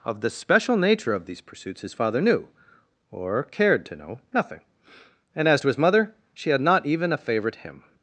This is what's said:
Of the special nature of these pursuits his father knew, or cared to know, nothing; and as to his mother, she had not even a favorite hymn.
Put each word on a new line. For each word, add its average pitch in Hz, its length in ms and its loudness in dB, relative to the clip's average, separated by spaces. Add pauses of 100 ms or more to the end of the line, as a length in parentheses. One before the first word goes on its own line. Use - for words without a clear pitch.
Of 107 180 -6
the 113 80 0
special 220 480 0
nature 190 360 0
of 90 120 -4
these 90 160 -14
pursuits - 400 -14
his 98 120 -10
father 113 280 -2
knew, 190 260 2 (640)
or 98 320 -4
cared 185 440 0
to - 80 -12
know, 78 240 -14 (140)
nothing; - 280 -4 (720)
and 156 120 0
as 147 140 4
to 139 80 0
his 131 100 0
mother, 202 360 2 (180)
she - 180 -6
had 139 100 2
not 170 260 2
even 165 260 0
a 147 40 0
favorite 110 400 -2
hymn. 69 260 -18 (200)